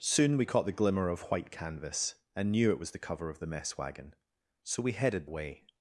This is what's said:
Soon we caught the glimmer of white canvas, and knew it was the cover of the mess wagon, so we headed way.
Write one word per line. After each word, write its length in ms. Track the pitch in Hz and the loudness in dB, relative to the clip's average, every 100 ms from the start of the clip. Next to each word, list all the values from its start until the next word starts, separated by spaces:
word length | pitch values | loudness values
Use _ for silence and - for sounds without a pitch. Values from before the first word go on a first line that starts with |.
Soon 320 | - - 147 | 2 4 6
we 120 | 143 117 | 4 4
caught 180 | 120 | 2
the 60 | 95 | 2
glimmer 380 | 90 104 95 90 | 2 4 4 2
of 200 | 87 - | 0 -2
white 220 | 92 - | -2 -2
canvas, 640 | - 80 78 71 - - - _ | -10 -8 -6 -6 -4 -4 -6 _
and 160 | - 101 | -4 0
knew 200 | 107 117 | 4 4
it 80 | 71 | 2
was 100 | 82 | -4
the 160 | - | -10
cover 240 | - 82 82 | -6 -4 -6
of 80 | 76 | -6
the 80 | |
mess 320 | 80 78 - - | -6 -6 -6 -6
wagon, 380 | 69 - 71 - _ _ _ _ | -8 -8 -16 -20 _ _ _ _
so 180 | - - | -6 -2
we 120 | 123 | -2
headed 340 | 110 131 98 73 | 0 0 0 -4
way. 360 | 78 76 67 _ _ | -8 -8 -10 _ _